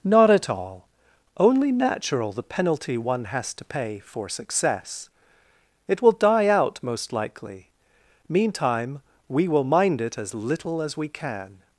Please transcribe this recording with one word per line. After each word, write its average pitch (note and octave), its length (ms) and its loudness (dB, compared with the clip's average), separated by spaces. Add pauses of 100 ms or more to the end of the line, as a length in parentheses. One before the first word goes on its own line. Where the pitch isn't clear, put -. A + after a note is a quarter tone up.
"Not A3 260 8
at G3+ 200 4
all. F#2+ 360 -6 (520)
Only C4 340 4
natural D3 640 -2
the G#2+ 100 -6
penalty D#3 540 -2
one B2 280 -4
has A#2 300 -8
to - 100 -16
pay A2 340 -8
for G2+ 300 -10
success. - 800 -4 (800)
It F#3+ 160 -2
will A#3 100 8
die G#3+ 360 2
out G3+ 340 2
most A#2+ 300 -6
likely; G#2+ 560 -8 (600)
meantime, C#3+ 720 -2 (280)
we D#3 200 0
will D3 160 2
mind D#3 380 2
it A#2 160 -4
as G#2 160 -8
little D#3+ 480 -4
as D3+ 160 -6
we D#3 100 -6
can." G2+ 520 -10 (180)